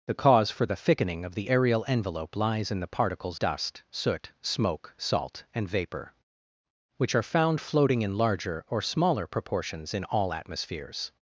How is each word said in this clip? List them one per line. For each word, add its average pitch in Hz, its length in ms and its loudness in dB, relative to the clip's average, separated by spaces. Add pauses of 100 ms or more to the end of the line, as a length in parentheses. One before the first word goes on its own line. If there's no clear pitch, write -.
The 113 60 -2
cause 117 380 6
for - 140 0
the 98 100 -2
thickening 90 480 2
of 90 120 -8
the 104 140 -4
aerial 123 380 4
envelope 95 500 -2
lies 110 340 0
in 98 100 -2
the 87 60 -2
particles 90 520 -2
dust, - 520 -2
soot, - 500 -4
smoke, - 560 -4
salt, - 480 -4 (100)
and 104 140 -2
vapor 87 460 -4 (840)
which - 180 0
are 113 80 4
found 160 380 2
floating 131 420 4
in 98 140 0
larger 95 520 0
or 113 120 0
smaller 151 460 0
proportions 85 680 -4
in 95 120 -2
all 95 280 0
atmospheres. 80 760 -8 (220)